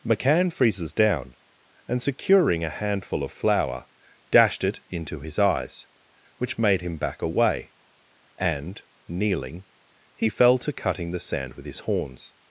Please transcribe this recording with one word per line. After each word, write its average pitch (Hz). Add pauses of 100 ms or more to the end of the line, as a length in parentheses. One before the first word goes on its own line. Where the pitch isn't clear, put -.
McCann 151
freezes 98
down, 73 (520)
and 123
securing 131
a 80
handful 98
of 67
flour, 80 (460)
dashed 117
it 98
into 82
his 76
eyes, 82 (520)
which -
made 101
him 85
back 71
away; 85 (600)
and, 82 (260)
kneeling, 87 (500)
he 220
fell 123
to -
cutting 87
the 87
sand 67
with 71
his 71
horns. 78 (160)